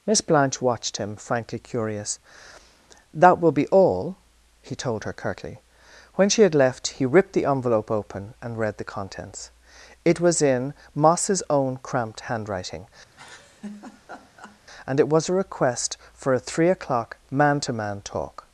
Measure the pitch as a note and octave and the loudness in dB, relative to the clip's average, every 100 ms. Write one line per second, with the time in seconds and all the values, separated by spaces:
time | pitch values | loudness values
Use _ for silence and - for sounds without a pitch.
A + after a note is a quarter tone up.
0 | - A3 - D#3 C3+ - B2+ A#2 - - | 0 -2 2 2 2 0 -2 -2 -6 -8
1 | G#2 G#2+ - B2 G#2+ A2+ - B2 A2 G#2 | -8 -10 -4 -4 -4 -12 -8 -6 -4 -6
2 | G#2+ - _ - - - _ _ _ - | -8 -12 _ -20 -20 -20 _ _ _ -20
3 | _ D3+ F3+ E3+ E3 C#3+ - F#3+ F3 F#2 | _ 4 6 6 4 2 4 6 6 2
4 | C#3+ F#3+ _ _ _ _ - A#2+ C3+ G#2+ | -4 -10 _ _ _ _ -14 -8 -6 -6
5 | G2 - A2 F#2 - - _ _ - - | -6 -8 -8 -8 -12 -16 _ _ -20 -20
6 | - - G3+ G#3+ G3 D#3 C3 B2 - - | -10 0 2 6 6 6 4 2 -10 -4
7 | C3 D#3+ G3 - - C3+ B2 A2 G#2 A2 | 4 4 4 -2 0 0 2 0 0 -4
8 | G2 G2 G2+ - A#2+ A2+ G#2+ G#2 A2 - | -4 -12 -12 -14 -10 -4 -4 -4 -10 -10
9 | F#2+ - G2+ - - _ _ - - - | -10 -12 -14 -16 -18 _ _ -20 -20 -2
10 | E3+ E3+ F3 E3 D3 B2 C3+ - - D3 | 0 2 2 2 2 2 -2 -10 -10 2
11 | D#3 E3+ - F#3+ - C#3+ C3+ B2+ - C3+ | 4 4 0 -2 0 0 0 -4 -4 -4
12 | A2 - - A#2 G#2+ F#2+ F#2 D#2+ G2+ - | -4 -8 -6 -6 -4 -6 -6 -12 -14 -20
13 | - _ - - - _ G#3 G#3 C4+ - | -20 _ -20 -20 -20 _ -16 -16 -20 -20
14 | - E3 - - - _ - - - C#3 | -20 -20 -20 -20 -20 _ -20 -16 -4 0
15 | C#3+ D#3+ D#3+ F#3 G3 - C#3 A#2+ - - | 2 2 2 -2 -2 0 0 0 -8 -10
16 | - - C#3 B2+ - - E3 F#3 - B2 | -18 -8 -2 -2 -2 0 2 2 -2 -4
17 | A2 - _ C3+ D3 C#3+ C#3 A#2 G#2+ G2+ | -4 -14 _ 0 2 2 -2 -4 -6 -8
18 | - F#2+ C#2 - - | -8 -8 -8 -12 -20